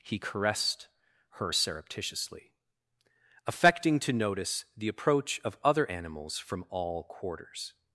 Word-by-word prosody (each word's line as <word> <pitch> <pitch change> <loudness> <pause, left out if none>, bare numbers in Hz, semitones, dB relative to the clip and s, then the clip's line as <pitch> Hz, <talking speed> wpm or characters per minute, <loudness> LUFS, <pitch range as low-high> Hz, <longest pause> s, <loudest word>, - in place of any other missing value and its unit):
He 110 - -4
caressed 105 +1 0 0.5
her - - -4
surreptitiously, - - -1 0.9
affecting 170 -3 +6
to 135 - 0
notice 100 -5 0
the 110 0 -5
approach 145 +5 +2
of 110 -4 -5
other 150 -2 +5
animals 80 -3 -6
from 90 -3 -7
all 85 -3 -4
quarters. - - -9
105 Hz, 115 wpm, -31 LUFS, 90-145 Hz, 0.9 s, affecting